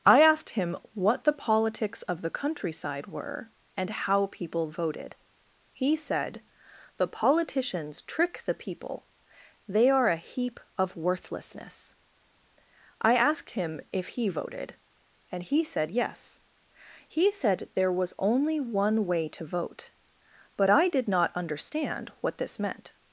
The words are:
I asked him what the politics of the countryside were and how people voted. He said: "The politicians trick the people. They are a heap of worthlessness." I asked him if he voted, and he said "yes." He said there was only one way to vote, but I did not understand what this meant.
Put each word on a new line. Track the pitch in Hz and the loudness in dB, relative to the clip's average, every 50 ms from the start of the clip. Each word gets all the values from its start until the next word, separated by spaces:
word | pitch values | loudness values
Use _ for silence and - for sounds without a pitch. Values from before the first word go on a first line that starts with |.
| _ | _
I | 190 220 277 | 8 8 10
asked | 311 311 311 302 - - | 8 6 6 4 -2 -4
him | - 220 180 170 175 - - - _ | -2 -2 -2 -2 -4 -6 -10 -12 _
what | 214 180 202 247 - _ | 2 2 2 2 4 _
the | 302 294 | 0 0
politics | - - - 220 220 220 220 220 - 220 202 - - - | 0 2 2 4 4 4 0 0 -2 -4 -4 -4 -8 -6
of | - 175 160 185 | -6 -6 -4 -4
the | 165 | -6
countryside | - - - 294 320 - - 170 160 - - 151 139 139 - | -4 -2 -4 -4 -4 -2 -4 -4 -4 -4 -4 -4 -6 -6 -8
were | 196 156 151 - - - - - - _ _ _ _ _ | -8 -8 -8 -6 -6 -6 -8 -10 -12 _ _ _ _ _
and | - 190 214 | -4 -4 -4
how | 214 - - - 196 202 202 | -4 -6 0 2 2 2 2
people | 196 - - 180 160 - 170 165 151 | 0 -2 -8 -8 -4 -2 -2 -2 -2
voted. | 156 - 170 160 151 - - - - _ _ _ _ _ _ _ _ _ _ _ | -2 -2 -2 -2 -2 -4 -10 -12 -14 _ _ _ _ _ _ _ _ _ _ _
He | _ - 262 277 311 | _ -2 0 0 0
said: | 311 - - 175 147 143 156 180 214 _ _ _ _ - - - - - - _ _ | 0 -2 -2 -2 -2 -2 -4 -8 -12 _ _ _ _ -20 -20 -20 -20 -20 -20 _ _
"The | 185 180 | -2 -2
politicians | - - - 254 302 330 330 330 - 269 247 - - 170 151 151 147 - | 0 2 2 4 4 4 0 0 -2 -4 -2 -2 -4 -4 -6 -6 -10 -12
trick | - - - - 339 349 - - - | -12 -8 0 0 0 0 -2 -8 -4
the | - 170 | -4 -4
people. | - - 202 170 - - - - - _ _ _ _ _ _ - - - - _ _ _ | -4 -6 -10 -10 -8 -8 -10 -10 -10 _ _ _ _ _ _ -20 -20 -20 -20 _ _ _
They | - 185 214 233 262 | -2 2 4 4 4
are | 269 269 254 | 4 4 4
a | 202 170 160 - | 2 0 0 -4
heap | - - 254 247 247 - - - _ _ | -8 -4 -4 -4 -4 -6 -10 -20 _ _
of | - 190 185 - | -2 -2 -2 -2
worthlessness." | - 156 180 185 180 - - - - - - - - - 180 - - - - - _ _ _ _ _ _ _ _ _ _ _ _ _ _ _ _ _ - - _ _ | -2 0 0 0 -2 -4 -10 -10 -10 -8 -10 -10 -10 -10 -10 -10 -12 -12 -12 -18 _ _ _ _ _ _ _ _ _ _ _ _ _ _ _ _ _ -20 -20 _ _
I | - 220 247 | 2 2 4
asked | 240 233 277 311 - - - | 4 4 2 0 -2 -6 -8
him | - 233 175 160 160 - - _ | -4 -4 -4 -2 -4 -8 -8 _
if | - 185 180 - - - | -4 -4 -4 -4 -4 -2
he | 233 196 | -2 0
voted, | 156 - - - - - - - - _ _ _ _ _ _ _ _ _ _ _ | 0 -2 -6 -6 -6 -8 -8 -10 -10 _ _ _ _ _ _ _ _ _ _ _
and | - 180 | -8 -8
he | 175 - 277 311 320 | -4 0 0 0 0
said | - - 170 156 160 | 0 -2 -2 -2 0
"yes." | 180 240 220 - - - - - - - _ _ _ _ _ _ _ - - - - - - _ | 0 -2 -2 -2 -4 -6 -8 -8 -8 -10 _ _ _ _ _ _ _ -20 -20 -20 -20 -20 -20 _
He | - 311 349 415 | 0 2 2 2
said | 392 - - 220 185 180 - - _ | 2 2 2 2 2 0 -2 -4 _
there | 190 185 185 | 0 2 2
was | 180 180 185 175 - - | 2 0 0 -2 -2 -2
only | - 208 240 262 294 311 320 302 | 0 2 2 2 2 2 0 -2
one | 269 233 226 196 196 214 220 220 208 | -2 -2 0 0 2 2 2 2 2
way | 175 180 165 160 156 | 2 0 0 0 -2
to | - - 165 | -6 -8 -8
vote, | 147 180 175 - - - - - - _ _ _ _ _ _ _ _ - - - _ _ | -4 -2 -2 -2 -4 -8 -14 -18 -18 _ _ _ _ _ _ _ _ -20 -20 -20 _ _
but | - 196 190 | 2 6 6
I | 202 254 349 | 6 6 6
did | 370 - 269 240 208 | 4 2 0 2 2
not | 190 180 175 - - | 2 2 2 2 0
understand | 180 175 160 151 151 - - - 302 311 185 - - 120 - - _ | -4 -4 -4 -4 -4 -4 -4 -2 -2 -2 -2 -4 -6 -8 -10 -8 _
what | - 165 - - | -4 -4 -2 -2
this | - - - | -6 -4 -4
meant. | - 202 202 - - - - _ _ _ _ | -4 -4 -4 -4 -8 -12 -18 _ _ _ _